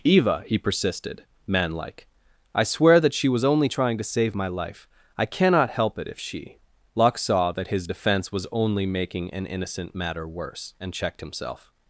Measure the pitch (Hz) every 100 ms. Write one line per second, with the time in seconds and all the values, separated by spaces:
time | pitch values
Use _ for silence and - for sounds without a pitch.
0 | 143 190 107 80 - 107 104 - 95 -
1 | - 78 _ _ - 92 85 82 78 -
2 | _ _ _ _ _ - 113 - 165 170
3 | 156 - 139 123 131 151 139 - 127 110
4 | 107 120 113 98 95 90 85 - _ _
5 | _ - 110 - 185 175 127 - 110 -
6 | - - - 82 - - _ _ _ -
7 | 117 - - 113 87 87 95 101 85 -
8 | 110 98 - 98 90 113 110 101 95 92
9 | 90 90 87 95 95 95 92 - 87 92
10 | 87 82 80 85 76 - - _ 92 -
11 | 87 - 73 - 64 64 _ _